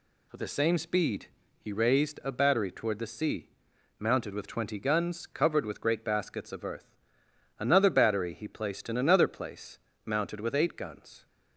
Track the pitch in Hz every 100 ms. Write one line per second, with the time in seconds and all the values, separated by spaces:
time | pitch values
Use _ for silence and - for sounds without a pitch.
0 | _ _ _ - 113 - 151 175 - 180
1 | 156 98 - _ _ _ 110 101 117 139
2 | 147 - 139 120 143 123 101 - 113 101
3 | 110 - 156 98 - _ _ _ _ _
4 | 110 127 110 101 - - 107 104 131 160
5 | 170 175 - - 151 151 107 101 113 113
6 | 110 107 - 110 - 92 98 80 _ _
7 | _ _ _ _ _ _ 107 180 190 -
8 | 113 101 87 85 104 - 104 95 - 117
9 | 139 180 151 - 80 82 - - _ _
10 | - 107 101 101 113 139 170 - 87 73
11 | - - _ _ _